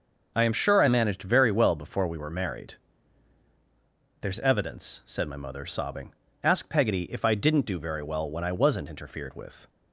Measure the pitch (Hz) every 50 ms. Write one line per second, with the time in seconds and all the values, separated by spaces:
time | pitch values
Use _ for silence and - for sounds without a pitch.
0 | _ _ _ _ _ _ _ 113 117 117 113 - - 208 202 202 156 127 123 120
1 | 113 107 95 - - 95 113 131 131 117 98 110 113 98 85 76 76 - - 98
2 | 95 85 85 78 73 76 82 90 92 76 62 55 50 50 - _ _ _ _ _
3 | _ _ _ _ _ _ _ _ _ _ _ _ _ _ _ _ _ _ _ _
4 | _ _ _ _ - 98 92 - - 135 127 104 85 78 60 62 - - - -
5 | _ - - - 87 76 71 71 69 67 65 69 67 - - - 73 69 67 69
6 | 65 - _ _ _ _ _ _ - 151 180 - - _ - 156 131 110 98 90
7 | 90 - 117 120 - 113 113 104 101 151 156 151 127 - 95 82 73 82 78 76
8 | 73 73 78 78 80 76 76 82 87 90 90 90 127 151 123 101 76 71 78 -
9 | 73 67 - 78 71 67 - - 53 - - - - _ _ _ _ _